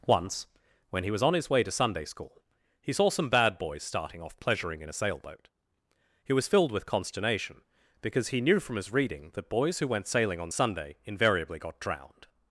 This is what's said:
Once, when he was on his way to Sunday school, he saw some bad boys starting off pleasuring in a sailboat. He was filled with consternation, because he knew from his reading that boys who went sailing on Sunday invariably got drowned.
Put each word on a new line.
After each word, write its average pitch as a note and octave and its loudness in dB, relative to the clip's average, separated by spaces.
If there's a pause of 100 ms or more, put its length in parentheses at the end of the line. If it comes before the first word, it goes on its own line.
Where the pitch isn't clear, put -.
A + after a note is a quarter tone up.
Once, F#2+ 2 (420)
when F#2 -2
he G2 -2
was G#2+ 0
on D#3 6
his E3 -2
way C3 4
to G2 -2
Sunday F#2 0
school, - -14 (400)
he C#3 -4
saw G3+ 4
some D#3 -2
bad A2+ 4
boys D2 -6
starting E2+ -6
off D#2+ -12
pleasuring F2 -2
in D#2 -12
a D#2 -12
sailboat. D#2 -6 (760)
He - -2
was C3+ 2
filled F3 6
with G2 -2
consternation, G2+ -2 (380)
because A#2 -2
he B2 0
knew E3 4
from B2 -6
his G2+ -4
reading E2+ -2
that - -8
boys C#3+ 0
who C3 0
went G#2+ 0
sailing G#2+ 2
on E2+ -6
Sunday F2 -2 (100)
invariably F#2 2
got - -10
drowned. C#2+ -8 (240)